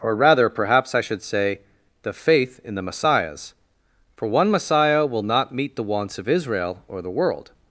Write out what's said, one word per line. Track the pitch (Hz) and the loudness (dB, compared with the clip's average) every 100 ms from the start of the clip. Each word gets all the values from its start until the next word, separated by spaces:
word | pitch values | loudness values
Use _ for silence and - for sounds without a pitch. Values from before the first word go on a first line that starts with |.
Or | 117 | -2
rather, | 107 143 139 113 | 2 4 6 4
perhaps | - 104 127 131 | 0 2 2 2
I | 123 | -4
should | 113 104 | -2 -8
say, | - 104 101 101 _ _ _ _ | -4 -2 0 -4 _ _ _ _
the | - | -10
faith | - - 160 127 - | -2 2 4 2 -8
in | 117 | -8
the | 98 | -6
Messiahs, | 92 - 156 131 82 73 - _ _ _ _ _ _ | -6 -2 2 2 0 -10 -18 _ _ _ _ _ _
for | - 113 | -8 0
one | 120 196 | 2 2
Messiah | 202 - 151 151 151 | 0 0 2 4 2
will | 151 113 | 0 -2
not | 104 120 131 | 0 0 0
meet | 123 143 | -6 -6
the | - | -6
wants | 104 104 101 - | -4 -4 -4 -8
of | 98 | -2
Israel | 175 139 101 87 92 _ | -2 0 -4 -4 -6 _
or | 95 | -10
the | 90 | -6
world. | 104 175 78 - _ _ | -2 -2 -4 -12 _ _